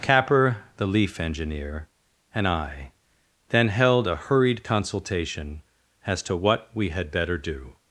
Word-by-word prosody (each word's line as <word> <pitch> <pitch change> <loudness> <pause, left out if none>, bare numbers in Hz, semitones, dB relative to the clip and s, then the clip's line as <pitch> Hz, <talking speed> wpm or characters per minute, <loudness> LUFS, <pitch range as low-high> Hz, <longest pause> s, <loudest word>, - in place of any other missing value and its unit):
Capper, 130 -2 +5 0.2
the 100 - -1
leaf 100 0 +1
engineer, 75 -2 -6 0.5
and 100 -3 0
I 75 -6 -4 0.6
then 115 0 +5
held 125 +2 +4
a - - 0
hurried 125 -4 +2
consultation 90 -7 -3 0.5
as - - -1
to 95 - -3
what 110 +5 +1
we 105 -4 -2
had 85 -2 -6
better 85 +1 -1
do. 65 -3 -9
95 Hz, 135 wpm, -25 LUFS, 80-115 Hz, 0.6 s, Capper